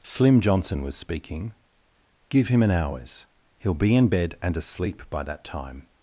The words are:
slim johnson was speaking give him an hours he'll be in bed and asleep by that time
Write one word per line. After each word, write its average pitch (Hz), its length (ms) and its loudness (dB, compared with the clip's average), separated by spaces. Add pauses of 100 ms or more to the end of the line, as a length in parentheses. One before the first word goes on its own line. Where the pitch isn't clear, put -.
slim 131 380 4
johnson 95 400 0
was 69 140 -8
speaking 85 580 -10 (760)
give 131 180 2
him 120 160 4
an 107 80 4
hours 71 560 -4 (300)
he'll 92 180 -2
be 104 220 2
in 127 100 6
bed 87 340 0
and 85 160 -2
asleep - 540 -6
by 73 140 -6
that 73 180 -10
time 67 460 -12 (140)